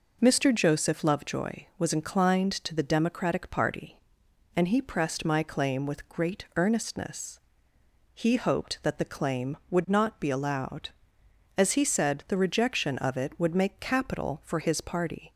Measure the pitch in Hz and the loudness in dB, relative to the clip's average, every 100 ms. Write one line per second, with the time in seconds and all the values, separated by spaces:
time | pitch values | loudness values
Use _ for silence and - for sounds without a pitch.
0 | _ _ 240 - 285 226 170 156 - 156 | _ _ 4 6 4 4 4 4 0 0
1 | 160 143 - 131 - - - _ 170 156 | 2 2 -2 -6 -6 -10 -18 _ -2 -2
2 | - 196 185 185 190 - - 160 139 156 | -2 2 4 4 0 -4 -4 -4 0 2
3 | 165 - 175 175 - - 120 - - - | 2 0 -2 -2 -4 -2 0 -2 -14 -20
4 | _ _ _ _ _ - 175 254 269 185 | _ _ _ _ _ -2 2 0 0 -2
5 | 160 - 165 156 160 - 139 131 143 143 | -2 -2 -2 -2 -2 -2 0 0 -4 -6
6 | - - 165 202 - - 185 226 - 196 | -10 -4 -4 -4 -4 0 2 2 -2 -8
7 | - - - - _ _ _ _ _ _ | -8 -10 -14 -16 _ _ _ _ _ _
8 | _ - 226 240 185 135 - - 151 - | _ -2 0 2 2 0 -2 -4 -4 -2
9 | 165 - 139 127 131 151 _ 180 180 202 | -6 -2 -2 -2 -4 -6 _ -2 2 2
10 | 220 - 151 131 143 139 131 151 - _ | 2 -2 -2 -2 -2 -2 -4 -10 -14 _
11 | _ _ - _ _ - 190 - 285 - | _ _ -20 _ _ 2 2 4 0 2
12 | 147 143 - 190 185 - 247 - 151 127 | 0 -2 -4 0 0 2 0 0 -2 -2
13 | 135 131 139 - 170 180 196 - - 262 | -2 -2 -6 -2 0 2 0 -2 -2 -2
14 | 262 - - - - 165 165 156 - 175 | -2 -4 -4 -6 -6 -2 0 -2 -4 -4
15 | 170 - - | -4 -6 -14